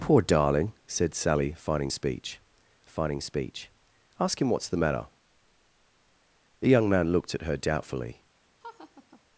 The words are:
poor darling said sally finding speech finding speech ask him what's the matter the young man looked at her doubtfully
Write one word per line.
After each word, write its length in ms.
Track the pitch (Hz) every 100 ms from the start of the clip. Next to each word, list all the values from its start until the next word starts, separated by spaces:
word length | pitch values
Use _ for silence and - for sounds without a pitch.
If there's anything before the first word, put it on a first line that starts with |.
poor 220 | - 143
darling 500 | 87 80 73 71 95 - -
said 260 | - 85
sally 400 | - 85 76 71
finding 380 | 85 - 76 69
speech 500 | - 71 62 - - _ _ _ _
finding 360 | _ - 78 71
speech 480 | - 73 64 - - _ _ _ _ -
ask 200 | 185 -
him 80 | 135
what's 200 | 95 -
the 80 | 85
matter 320 | 80 64 53 _ _ _ _ _ _ _ _ _ _ _ _ _ _ _
the 80 | 117
young 200 | 127 107
man 220 | 95 82
looked 240 | 87 -
at 80 | -
her 140 | 82 71
doubtfully 680 | 78 76 - 65 58 - _ _ _ _ 466 - 320 - _ 240 _